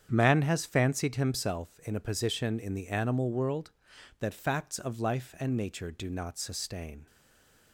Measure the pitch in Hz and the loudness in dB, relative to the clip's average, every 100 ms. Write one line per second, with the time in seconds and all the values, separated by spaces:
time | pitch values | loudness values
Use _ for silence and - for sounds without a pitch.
0 | - 113 120 147 143 165 - 135 127 139 | 2 6 8 6 4 2 2 4 4 4
1 | 147 127 131 127 104 85 82 - - 107 | -2 0 0 0 -2 -2 -6 -10 -6 -4
2 | - 104 117 - 117 110 101 95 90 101 | -2 -2 0 0 -2 -2 -2 -4 -2 0
3 | 117 127 127 120 131 151 156 _ _ - | 0 0 0 0 0 -2 -8 _ _ -20
4 | - _ 107 - - 139 - - 131 113 | -20 _ -4 -2 -2 -2 -4 -8 -6 -2
5 | 113 123 123 - 131 123 98 - 87 78 | 0 0 -4 -6 -2 0 -2 -4 -8 -6
6 | 92 90 87 - - 90 - 92 80 73 | -6 -4 -6 -8 -8 -6 -6 -8 -8 -12
7 | 78 _ _ _ _ _ _ | -18 _ _ _ _ _ _